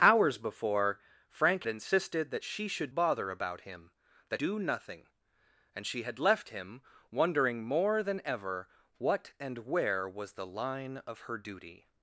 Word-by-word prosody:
Hours 205 - +9
before 100 -2 +1 0.3
Frank 185 +1 +4
insisted 160 - +1
that - - -4
she 210 0 -3
should - - -3
bother 170 - +2
about 90 -1 -4
him, 90 -2 -14 0.4
that - - -2
do 210 +2 0
nothing; 195 - -3 0.7
and 100 - -7
she 120 +2 -2
had 120 +1 -6
left 215 +2 +5
him, 100 +7 -10 0.3
wondering 130 -9 +3
more 185 - +3
than 200 -2 -1
ever 95 -4 -3 0.3
what - - 0
and 130 -3 -6
where 110 - +1
was 100 +1 -9
the 95 -2 -7
line 130 +6 -5
of 115 -1 -10
her 115 - -5
duty. 95 -5 -13
120 Hz, 155 wpm, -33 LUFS, -, 0.7 s, Hours